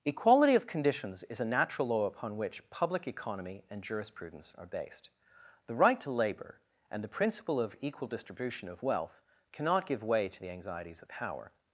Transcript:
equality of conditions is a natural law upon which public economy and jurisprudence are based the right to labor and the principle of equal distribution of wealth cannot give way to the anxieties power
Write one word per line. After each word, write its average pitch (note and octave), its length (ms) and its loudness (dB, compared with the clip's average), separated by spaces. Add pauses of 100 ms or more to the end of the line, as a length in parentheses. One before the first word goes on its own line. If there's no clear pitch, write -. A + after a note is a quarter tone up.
equality C4 520 8
of A3 100 4
conditions C3+ 640 0
is A#2 120 -6
a A#2 40 2
natural B2+ 420 2
law A2+ 200 2
upon G#2 280 -6
which G#2+ 360 -6
public F3 360 -2
economy G2 640 -8
and G2+ 140 -8
jurisprudence F2 760 -8
are F2 80 -12
based - 460 -10 (560)
the A#2 80 -6
right A3+ 260 6
to - 80 -8
labor A2+ 500 0 (300)
and G#2 140 -4
the G#2+ 40 -8
principle F#3 520 0
of A2 220 -2
equal C#3 260 -6
distribution A#2 600 -6
of F2+ 140 -10
wealth G#2+ 400 -2 (320)
cannot F3+ 320 0
give B2+ 160 -2
way A2 260 2
to F#2+ 120 -10
the F#2+ 100 -10
anxieties F2 580 -10
power D2 460 -8 (200)